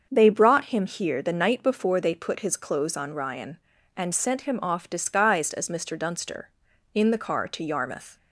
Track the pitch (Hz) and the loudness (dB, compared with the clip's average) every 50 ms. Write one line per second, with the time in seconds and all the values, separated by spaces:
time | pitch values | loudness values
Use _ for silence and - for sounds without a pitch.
0 | _ _ 269 240 220 214 202 - 214 226 277 285 - - - 214 185 - - - | _ _ 6 8 8 8 8 8 6 6 6 4 2 -2 -2 -2 -2 -4 -4 -4
1 | 202 160 131 127 143 175 170 170 170 208 247 240 - 269 254 - - 185 185 185 | -2 -2 -2 -2 -2 -2 0 2 2 2 0 2 0 -2 -2 0 0 0 0 2
2 | 180 170 165 - - - - - - 185 - - - - 170 147 143 165 - 151 | 2 0 -2 -2 -4 -6 -6 -4 -2 -4 -4 -4 -4 -4 -2 -2 -2 -4 -4 -6
3 | 143 143 151 147 135 135 127 131 113 131 160 _ _ _ _ _ _ _ _ - | -8 -8 -6 -6 -6 -6 -6 -8 -10 -12 -14 _ _ _ _ _ _ _ _ -6
4 | 180 175 170 - - 247 262 269 - 294 247 - - 180 170 175 - - - 175 | -4 -2 -2 -2 -2 -2 -2 -2 -2 -4 -4 -4 -2 -2 -4 -4 -4 -8 -6 -6
5 | - - - 196 208 220 202 165 151 - - - - - 170 165 - - 165 160 | -6 -2 0 2 4 4 4 2 0 -4 -4 -6 -6 -4 -6 -6 -6 -8 -6 -4
6 | 160 170 170 - - - - - - _ _ _ _ _ _ _ _ _ _ 208 | -4 -4 -4 -6 -8 -10 -10 -12 -14 _ _ _ _ _ _ _ _ _ _ 2
7 | 214 226 226 220 - - 156 123 92 - - - 165 151 151 139 123 127 107 - | 2 2 2 0 -2 -2 -2 -2 -2 -4 -6 -8 -4 -4 -2 -2 -2 -4 -6 -12
8 | - - - _ _ _ | -14 -18 -20 _ _ _